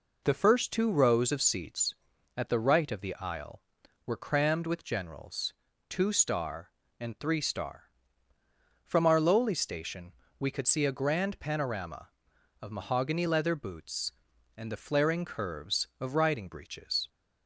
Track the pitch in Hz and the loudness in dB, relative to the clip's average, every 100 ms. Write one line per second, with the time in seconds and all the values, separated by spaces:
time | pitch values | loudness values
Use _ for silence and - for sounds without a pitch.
0 | _ _ - 139 202 240 - - 226 165 | _ _ 0 4 4 4 2 0 2 6
1 | 123 117 123 143 - 98 80 - - - | 6 6 2 2 0 0 -6 -4 -4 -4
2 | _ _ _ - 120 120 120 160 151 101 | _ _ _ -6 0 2 4 4 2 -4
3 | 98 - 92 82 71 - _ _ _ _ | -6 -6 -6 -6 -8 -14 _ _ _ _
4 | - 117 - 143 151 160 165 170 - 107 | -6 -6 0 2 2 0 -2 -4 -2 -4
5 | 85 76 - - - _ _ _ _ - | -4 -12 -12 -6 -6 _ _ _ _ 0
6 | 196 208 - 95 80 80 - _ _ _ | 2 2 2 0 -2 -6 -12 _ _ _
7 | 120 110 147 160 - - 73 - _ _ | -8 -6 -2 -2 -2 -4 -6 -8 _ _
8 | _ _ _ _ _ _ _ _ _ 170 | _ _ _ _ _ _ _ _ _ 4
9 | 165 160 160 208 247 165 - 85 - 90 | 6 6 6 4 2 -2 -4 -6 -8 -10
10 | 87 - _ _ 139 - 123 156 143 127 | -12 -18 _ _ -4 -2 -2 0 0 0
11 | 139 165 196 196 147 151 135 104 87 76 | 0 0 -2 -4 -4 -2 -2 -2 -6 -10
12 | - _ _ _ _ _ 104 104 - 127 | -14 _ _ _ _ _ -8 -8 -2 0
13 | 135 165 175 160 160 165 101 82 - - | 0 0 2 2 0 -2 -4 -10 -10 -8
14 | - _ _ _ _ - 113 104 - 143 | -8 _ _ _ _ -12 -8 -8 0 2
15 | 151 170 170 - 95 76 80 - - _ | 2 0 -4 -4 -6 -6 -4 -4 -4 _
16 | 127 147 160 139 92 73 - - - 101 | -4 0 0 -2 -6 -12 -12 -16 -4 -4
17 | - _ _ _ | -4 _ _ _